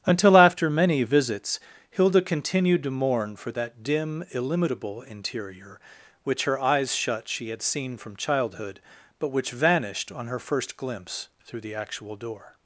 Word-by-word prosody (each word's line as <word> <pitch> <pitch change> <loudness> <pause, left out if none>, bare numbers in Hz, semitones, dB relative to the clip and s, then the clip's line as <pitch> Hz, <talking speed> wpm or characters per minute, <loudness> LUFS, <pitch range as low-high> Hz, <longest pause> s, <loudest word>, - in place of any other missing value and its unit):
Until 190 +1 +8
after 175 -2 +8
many 155 -3 +3
visits, 120 -4 +1 0.3
Hilda 190 0 +5
continued 180 +1 +1
to 140 - -3
mourn 125 -6 -1
for 120 - -9
that 120 -1 -7
dim, 155 +3 -2
illimitable 130 -5 -3
interior, 100 -4 -10 0.4
which 135 -1 -1
her 135 -1 0
eyes 135 0 +2
shut 115 -2 -2
she 115 - -5
had 115 -1 -8
seen 130 -3 -2
from 110 -2 -15
childhood, 110 -6 -3 0.4
but 155 - -3
which 135 -1 -2
vanished 150 - +1
on 120 -1 -10
her 125 +1 -5
first 135 -1 -4
glimpse 120 -10 -8 0.2
through 115 - -11
the 110 0 -10
actual 105 0 -8
door. 110 -1 -12
130 Hz, 155 wpm, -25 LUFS, 110-155 Hz, 0.4 s, Until